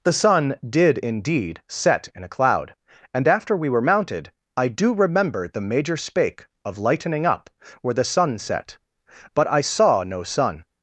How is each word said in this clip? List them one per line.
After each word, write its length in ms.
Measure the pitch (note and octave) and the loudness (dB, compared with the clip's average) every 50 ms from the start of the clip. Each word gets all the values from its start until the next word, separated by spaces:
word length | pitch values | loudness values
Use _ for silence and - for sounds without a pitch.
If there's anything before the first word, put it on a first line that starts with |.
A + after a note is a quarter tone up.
| _ | _
The 140 | F3+ D#3+ | 0 0
sun 380 | - - G#3+ G3 E3 D3 C3+ C#3 - - | 4 4 4 4 4 2 0 -4 -4 -8
did 300 | A#2 A2+ D#3+ F3 E3 C3 | -2 2 4 4 4 4
indeed 680 | - - A#2 A2+ G#2+ F#2+ D3+ E3+ C#3+ G2 E2 D#2+ - _ | 2 -2 -4 -4 -4 -4 -2 -2 -2 -2 -4 -8 -12 _
set 400 | _ - - - F3 C3 - - - _ | _ -12 0 2 2 2 2 -2 -12 _
in 80 | - F#2 | -16 -16
a 60 | F2+ | -14
cloud, 440 | - - C3 C3 G#2+ D#2+ C#2+ - - _ _ _ _ _ - _ - | -2 2 2 2 2 2 -2 -8 -16 _ _ _ _ _ -20 _ -4
and 140 | B2+ C3+ | 0 2
after 300 | D#3 F3+ G#3+ - - G#3+ | 2 2 2 0 -4 -2
we 120 | F3+ D#3 C#3+ | -2 0 0
were 120 | B2 A#2 | 0 2
mounted, 500 | A#2+ D#3 G3 G#3+ G3 - G2+ E2+ D2 - _ _ _ _ _ | 2 4 2 2 0 -4 -8 -10 -10 -12 _ _ _ _ _
I 140 | - B2+ B2+ | -2 -2 -2
do 240 | A2+ - G3 A#3+ A#3+ | 0 0 0 0 2
remember 560 | G3+ G3 F3 E3 F#3+ G3+ D#3+ G#2+ G2 F2+ E2+ | 2 0 2 2 0 0 0 -2 -4 -6 -6
the 180 | - A2+ G2+ | -6 -6 -4
major 300 | G2+ A2+ C#3 D3+ D#3+ E3+ | -2 -2 -2 -2 -2 -6
spake 500 | D3 - - _ F3+ D3 F2+ - - - _ _ _ _ | -6 -8 -4 _ -2 -2 -2 -2 -10 -20 _ _ _ _
of 160 | G#2 F#2 G2+ | -10 -8 -2
lightening 460 | G2+ A#2 D3+ D3+ - E3+ D#3 D3+ D#3+ | 0 0 0 0 -2 -6 -4 -2 0
up 240 | F3 A#2 - _ - _ _ _ - - _ | -2 -2 -2 _ -20 _ _ _ -20 -20 _
where 140 | - B2+ A#2+ | -6 -2 0
the 100 | B2 A#2+ | 0 -2
sun 340 | - - F#3 F3 D3+ A#2 G2+ | 0 2 0 0 0 -2 -6
set; 380 | - - G2 - - - - _ _ _ _ _ _ _ - - - - _ | -6 -6 -6 -6 -6 -10 -20 _ _ _ _ _ _ _ -20 -20 -20 -4 _
but 140 | D3 D3+ - | 0 0 2
I 100 | D3 D3 | 0 0
saw 460 | C#3 - - - A3 F#3 B2 G2 F#2 | 0 -2 2 2 4 4 4 2 0
no 180 | F#2 F#2+ F#2 F2 | -4 -6 -8 -8
sun." 400 | - - - C3+ A2 E2 E2 E2+ _ _ _ | -4 -2 -2 -2 -2 -2 -8 -16 _ _ _